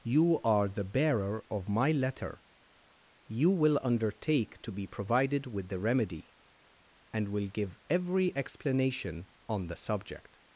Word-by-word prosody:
You 155 +7 +4
are 105 -3 +4
the 100 +1 -4
bearer 110 -2 +1
of 105 -2 -4
my 120 +9 +3
letter, 130 -4 -2 0.9
you 125 +11 +3
will 155 -6 +4
undertake 120 +2 0
to 115 - -6
be 100 0 -5
provided 130 +8 +1
with 100 -6 -6
the 95 - -3
remedy, 110 -6 0 0.8
and 105 -2 -1
will 100 0 -1
give 100 -2 -5
every 180 +2 +2
explanation 130 - -1 0.2
on 100 -5 -2
the 85 0 -7
subject. - - -5
115 Hz, 135 wpm, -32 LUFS, 100-140 Hz, 0.9 s, You